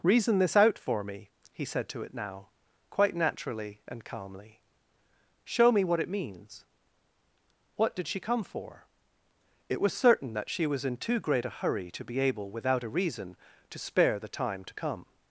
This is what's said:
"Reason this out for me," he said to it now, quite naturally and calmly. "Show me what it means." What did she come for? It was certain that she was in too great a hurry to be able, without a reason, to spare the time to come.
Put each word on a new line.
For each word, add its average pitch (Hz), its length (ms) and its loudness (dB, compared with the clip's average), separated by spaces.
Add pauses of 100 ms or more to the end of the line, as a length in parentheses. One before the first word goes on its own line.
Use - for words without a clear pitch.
"Reason 208 360 4
this 185 160 2
out 214 220 8
for 110 260 -2
me," 101 260 -10 (240)
he 151 100 -6
said 131 260 -2
to 120 120 -8
it - 120 -8
now, 98 360 -8 (400)
quite - 260 2
naturally 113 720 -2
and 117 160 -10
calmly. 101 580 -10 (800)
"Show 240 280 6
me 208 120 4
what 170 160 2
it - 100 -2
means." 110 560 -8 (1080)
What 220 200 2
did 175 120 -4
she - 120 -6
come 233 240 -2
for? - 440 -12 (840)
It 127 100 -2
was 196 140 2
certain 151 400 4
that 110 160 -4
she 165 180 -2
was 139 160 -2
in 127 140 -2
too 233 220 -2
great 127 260 0
a 120 40 -4
hurry 107 420 -4
to - 120 -10
be 113 160 -4
able, 107 320 0
without 123 320 0
a 117 60 -6
reason, 117 480 -4 (320)
to - 100 -12
spare 127 400 4
the 107 80 -8
time 101 380 -4
to - 80 -16
come. 117 320 -4 (240)